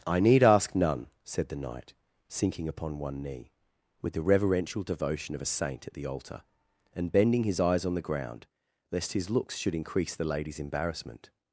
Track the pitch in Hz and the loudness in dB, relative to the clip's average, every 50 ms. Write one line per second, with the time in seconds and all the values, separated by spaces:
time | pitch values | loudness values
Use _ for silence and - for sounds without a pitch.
0 | - 85 87 90 98 117 127 131 127 113 104 101 - - - 95 87 80 71 60 | -2 0 2 4 6 6 8 8 8 8 8 8 4 0 0 2 2 2 2 -2
1 | 60 - _ _ _ - - - 73 67 73 71 69 64 60 62 - - _ _ | -8 -14 _ _ _ -6 -4 -4 -4 -4 -4 -6 -6 -8 -8 -12 -14 -18 _ _
2 | _ _ _ _ _ _ - - - 95 90 - 82 78 76 - 80 78 76 73 | _ _ _ _ _ _ -4 0 0 0 0 -2 -6 -6 -6 -6 -6 -6 -6 -6
3 | 71 69 69 69 71 71 67 62 58 _ _ _ _ _ _ _ _ _ _ _ | -6 -6 -6 -6 -8 -8 -8 -10 -14 _ _ _ _ _ _ _ _ _ _ _
4 | - 85 - 82 78 90 98 98 101 98 92 90 85 - - 107 92 - 90 - | -6 -4 -4 -2 4 6 6 6 6 4 2 2 0 -2 -6 -6 -4 -4 -4 -2
5 | 78 73 78 73 - - 76 69 67 - - - 82 71 65 - - - - 71 | -2 -4 -2 -4 -6 -8 -8 -6 -4 -4 -2 -2 -2 -4 -4 -8 -12 -14 -12 -8
6 | 69 69 67 69 - - - - _ _ _ _ _ _ _ _ _ _ _ 92 | -8 -6 -8 -8 -10 -12 -14 -16 _ _ _ _ _ _ _ _ _ _ _ -4
7 | 87 85 - 101 107 117 120 123 113 107 90 82 90 87 90 87 - 90 90 87 | -4 2 4 4 4 6 4 2 2 0 0 2 2 2 2 2 0 -2 -2 -2
8 | 80 - 76 71 65 60 58 55 - _ _ _ _ _ _ _ _ _ 85 90 | -2 -2 -4 -4 -4 -6 -10 -12 -16 _ _ _ _ _ _ _ _ _ -6 -4
9 | - - - 101 87 92 110 127 - - - - - 98 82 80 78 - - 95 | -4 -2 -4 -4 -4 0 -2 -2 -2 -2 -10 -4 -4 -2 -2 -2 -6 -2 -2 -2
10 | 85 - - - 82 78 73 76 76 76 76 - 71 71 71 73 80 85 82 - | -2 -2 -4 -4 -2 -2 -2 -2 -4 -6 -6 -8 -8 -4 -4 -2 -2 -2 -4 -6
11 | - 65 57 55 - - _ _ _ _ | -12 -14 -16 -16 -20 -20 _ _ _ _